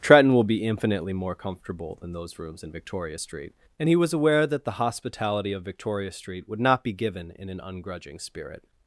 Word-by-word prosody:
Tretton 140 -3 +10
will 120 -2 +7
be 110 0 0
infinitely 105 -3 -1
more 95 -1 -4
comfortable 90 -3 -10
than 85 - -11
those 85 0 -11
rooms 80 0 -12
in 80 - -12
Victoria 80 0 -8
Street, - - -9 0.3
and 155 +1 +1
he 165 - +7
was 170 -1 +3
aware 155 -1 +5
that 145 -1 -3
the - - -3
hospitality 110 -4 -2
of 95 -2 -6
Victoria 100 0 -6
Street 90 +2 -11
would 110 +1 -8
not 130 +1 +4
be 120 - -3
given 95 -4 -6
in 95 0 -13
an 95 -1 -9
ungrudging 90 -1 -12
spirit. - - -12
100 Hz, 205 wpm, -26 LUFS, 90-120 Hz, 0.3 s, Tretton